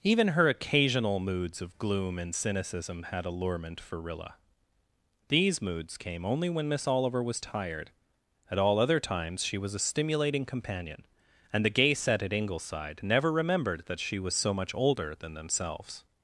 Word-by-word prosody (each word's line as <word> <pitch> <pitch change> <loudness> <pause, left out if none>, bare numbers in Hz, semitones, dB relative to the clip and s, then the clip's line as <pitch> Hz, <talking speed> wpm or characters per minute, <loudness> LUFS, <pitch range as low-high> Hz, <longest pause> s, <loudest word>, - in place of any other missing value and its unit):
Even 220 +1 +6
her 175 -2 +6
occasional 130 -8 +3
moods 90 -2 -4
of 90 +1 -10
gloom 100 -4 -2
and 85 -1 -7
cynicism 90 -4 -3
had 90 -1 -4
allurement 85 -2 -5
for 85 - -10
Rilla. 85 -1 -10 0.9
These 175 +3 +4
moods 85 -5 -5
came 85 0 -8
only 140 - 0
when 160 -3 -1
Miss 145 -2 -2
Oliver 130 -2 +2
was 120 -1 -2
tired. 85 -7 -6 0.6
At 90 - -4
all 100 +2 +5
other 155 +8 +5
times 90 - -3
she 100 - -1
was 100 +1 -5
a - - -5
stimulating 150 0 +1
companion, 100 - -7 0.5
and 105 0 +2
the 110 - +5
gay 130 +7 +7
set 110 -6 +1
at 100 - -4
Ingleside 80 -7 -4
never 130 +11 +4
remembered 160 - +1
that 90 -3 -5
she 105 - -2
was 90 -1 -3
so 105 -2 +3
much 95 0 -4
older 130 - +1
than 80 -1 -11
themselves. 80 +1 -4
100 Hz, 170 wpm, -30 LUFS, 90-135 Hz, 0.9 s, gay